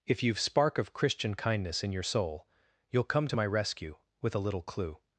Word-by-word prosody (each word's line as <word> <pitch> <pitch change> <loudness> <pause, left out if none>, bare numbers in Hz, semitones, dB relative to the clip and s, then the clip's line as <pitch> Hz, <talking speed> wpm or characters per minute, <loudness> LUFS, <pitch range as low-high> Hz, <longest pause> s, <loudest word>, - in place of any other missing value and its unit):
If 130 0 +1
you've 115 -4 +3
spark 145 +1 +4
of - - -1
Christian 115 -7 +1
kindness 100 -6 -1
in 100 - -1
your 95 -1 -4
soul, 80 -3 -1 0.4
you'll 125 -1 +4
come 150 +3 +2
to 135 - -2
my 110 -3 +2
rescue 100 -7 -1 0.2
with 115 -1 -1
a - - +2
little 100 -3 -2
clue." 80 -4 -6
105 Hz, 210 wpm, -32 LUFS, 95-120 Hz, 0.4 s, spark